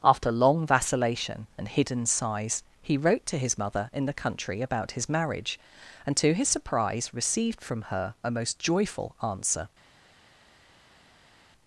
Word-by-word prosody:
After 130 -2 +6
long 135 +7 +5
vacillation 120 -5 +1
and 100 - -8
hidden 125 0 0
sighs 110 -1 +1 0.2
he 150 - +1
wrote 165 +5 +3
to 170 - -1
his 125 -5 +1
mother 100 +1 -3
in 140 -1 -2
the 145 - -2
country 105 -4 -4
about 130 - -3
his 125 -3 -3
marriage, 160 +1 -2 0.5
and 140 0 -1
to 150 0 +6
his 270 +11 +1
surprise 120 - +1
received 225 - 0
from 115 -3 -6
her 95 +2 -5
a 120 - -1
most 115 -1 -2
joyful 185 +4 0
answer. - - 0
125 Hz, 145 wpm, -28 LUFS, 115-150 Hz, 0.5 s, After